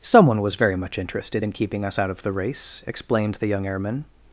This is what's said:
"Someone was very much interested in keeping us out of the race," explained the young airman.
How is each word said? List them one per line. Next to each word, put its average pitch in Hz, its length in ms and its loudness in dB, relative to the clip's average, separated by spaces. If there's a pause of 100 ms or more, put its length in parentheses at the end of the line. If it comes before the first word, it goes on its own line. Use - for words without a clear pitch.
"Someone 135 400 6
was 101 140 0
very 101 200 2
much 92 220 -6
interested 101 480 -4
in 104 80 -4
keeping 104 320 -4
us 98 160 -2
out 98 100 0
of 92 140 -8
the 101 80 -2
race," 98 560 -4
explained 107 480 -2
the 110 120 -2
young 98 200 -2
airman. 104 380 -4 (280)